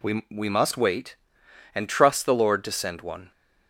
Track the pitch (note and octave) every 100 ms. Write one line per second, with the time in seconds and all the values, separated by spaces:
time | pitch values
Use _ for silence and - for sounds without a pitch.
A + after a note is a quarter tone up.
0 | G#2 G#2+ _ G#2 G#2 G2+ C3 - A2 F#2+
1 | - - _ _ _ - - G#2 G2+ -
2 | C#3+ - - B2 G#2+ G2+ G#2+ - F#2+ E2+
3 | E2+ E2+ F#2 _ _ _